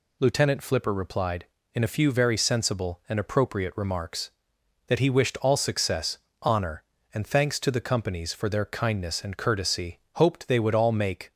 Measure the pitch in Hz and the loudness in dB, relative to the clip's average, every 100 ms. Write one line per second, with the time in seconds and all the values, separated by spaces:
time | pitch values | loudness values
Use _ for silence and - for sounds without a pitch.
0 | _ _ 131 - 143 139 - 127 113 101 | _ _ 2 4 2 2 -2 -2 0 -2
1 | 92 104 90 87 - _ _ 120 113 - | -2 -2 -2 -4 -10 _ _ -2 -2 2
2 | 147 127 120 113 - 120 - 98 92 87 | 2 4 2 2 0 0 -2 -2 -4 -6
3 | _ 107 - - 131 104 92 - 98 90 | _ -4 0 0 2 0 -4 -4 -2 -2
4 | 82 - - _ _ _ _ _ _ 117 | -4 -8 -10 _ _ _ _ _ _ 2
5 | 135 131 123 - 135 139 - - - 85 | 4 4 2 0 2 2 0 -2 -2 -2
6 | - - _ _ 120 110 87 78 _ _ | -4 -8 _ _ 0 2 0 -6 _ _
7 | _ 110 104 143 147 - - 123 - 123 | _ -8 0 2 2 0 -2 -2 0 -2
8 | 104 87 82 - 110 104 101 - 117 107 | -2 -6 -6 -4 -2 -2 -4 -2 -2 -2
9 | 85 - 104 95 120 104 90 - 87 - | -4 -6 -8 -4 -2 0 -2 -4 -6 -12
10 | _ - 170 - - 123 110 110 117 110 | _ 2 2 2 0 2 2 2 2 2
11 | 101 92 - | 0 -4 -12